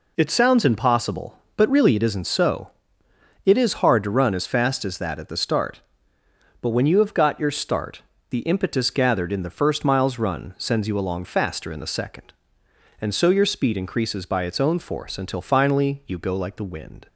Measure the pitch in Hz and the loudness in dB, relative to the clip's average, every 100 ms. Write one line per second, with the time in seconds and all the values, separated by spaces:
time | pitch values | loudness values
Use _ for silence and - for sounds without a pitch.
0 | _ - 151 - 247 254 139 107 131 120 | _ -2 0 4 4 6 4 4 4 2
1 | - 87 - - _ - 214 285 226 107 | 0 -6 -10 -16 _ 0 4 6 4 4
2 | 113 98 95 - 165 87 98 _ _ _ | 0 -2 -4 0 0 0 -8 _ _ _
3 | _ _ _ _ - 208 240 - 170 117 | _ _ _ _ 4 4 4 4 4 4
4 | 101 113 127 92 - 123 123 135 98 87 | 2 2 2 0 -2 0 0 -2 -6 -6
5 | 85 78 78 82 - 147 65 - _ _ | -6 -6 -8 -8 -2 -2 -2 -8 _ _
6 | _ _ _ _ _ _ 120 117 143 190 | _ _ _ _ _ _ -2 2 4 4
7 | 202 - 151 - 147 - - 92 - - | 2 2 0 0 -4 -4 -4 -4 -4 -16
8 | _ _ _ 120 - 196 175 131 120 - | _ _ _ -4 -2 -2 0 -2 -2 0
9 | 127 104 87 98 87 - 147 147 143 135 | 0 0 -2 -4 -6 -2 -2 0 0 2
10 | 135 123 107 76 55 - - 117 104 101 | 0 0 -4 -4 -10 -12 -2 -2 0 -2
11 | 95 87 87 196 113 - 82 78 82 - | -2 -4 -4 -2 -2 -4 -10 -8 -6 -6
12 | 98 - - _ _ _ _ _ _ _ | -8 -12 -20 _ _ _ _ _ _ _
13 | 107 - 170 196 202 - 127 98 92 120 | -6 0 2 2 0 0 -2 -2 -4 -4
14 | 110 101 92 92 90 - 139 170 - 69 | -4 -6 -4 -4 -2 -2 -2 -2 -6 -10
15 | - - 95 90 - 135 139 139 139 139 | -8 -10 -8 -8 0 2 2 2 0 -4
16 | - 87 95 95 95 - 98 82 62 - | -8 -6 -4 -4 -4 -6 -8 -8 -12 -18
17 | - | -20